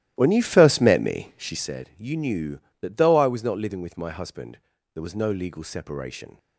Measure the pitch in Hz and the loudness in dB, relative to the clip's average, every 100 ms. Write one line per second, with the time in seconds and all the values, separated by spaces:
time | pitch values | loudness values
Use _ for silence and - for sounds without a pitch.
0 | _ - 135 226 - 190 156 - 117 82 | _ 0 2 4 4 8 8 8 4 4
1 | 55 50 - _ - 80 - 65 64 85 | 0 -6 -12 _ -12 -10 -8 -10 -14 _
2 | 117 160 143 95 76 71 _ _ 90 107 | -10 -6 -4 -4 -6 -10 _ _ -12 2
3 | 160 160 135 120 117 98 107 92 85 - | 4 6 4 0 -4 -4 -6 -6 -10 -8
4 | 82 78 87 - 60 57 _ _ _ - | -10 -8 -12 -12 -16 -18 _ _ _ -12
5 | 85 101 110 98 90 80 80 85 - 71 | -10 -4 -4 -4 -6 -10 -12 -12 -10 -10
6 | 64 - 50 _ _ | -10 -14 -18 _ _